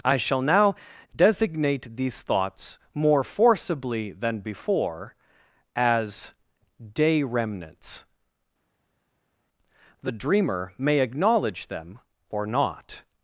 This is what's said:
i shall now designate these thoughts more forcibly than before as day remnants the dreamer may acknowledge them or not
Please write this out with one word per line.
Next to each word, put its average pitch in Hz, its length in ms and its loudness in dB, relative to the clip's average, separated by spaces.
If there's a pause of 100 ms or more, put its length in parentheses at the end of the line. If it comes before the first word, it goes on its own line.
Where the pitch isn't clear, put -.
i 135 140 2
shall 131 240 0
now 196 340 4 (400)
designate 156 800 2
these 131 260 -4
thoughts - 580 -2 (140)
more 151 300 4
forcibly 131 880 0
than 110 280 -2
before 101 760 -4 (600)
as 117 560 0 (480)
day 151 420 0
remnants 110 840 -4 (2000)
the 131 120 -6
dreamer 117 680 0
may 143 220 2
acknowledge 135 680 0
them 87 320 -10 (300)
or 104 180 -4
not 113 560 -4 (220)